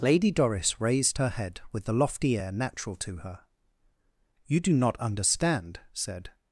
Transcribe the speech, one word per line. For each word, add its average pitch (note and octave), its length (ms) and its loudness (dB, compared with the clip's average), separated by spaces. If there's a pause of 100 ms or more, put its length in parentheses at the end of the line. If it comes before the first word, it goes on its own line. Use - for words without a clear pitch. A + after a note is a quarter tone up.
Lady F3 300 4
Doris A2+ 500 2
raised B2+ 380 2
her C3 100 2
head G2 320 -4 (140)
with A2 100 -4
the A2+ 80 -4
lofty C3 460 2
air F#2+ 160 -4
natural G#2+ 440 -6
to F2+ 220 -10
her. F2 280 -14 (1000)
"You D3+ 140 2
do F3 120 2
not B2 260 4
understand," G#2 840 -2 (120)
said. - 380 -8 (220)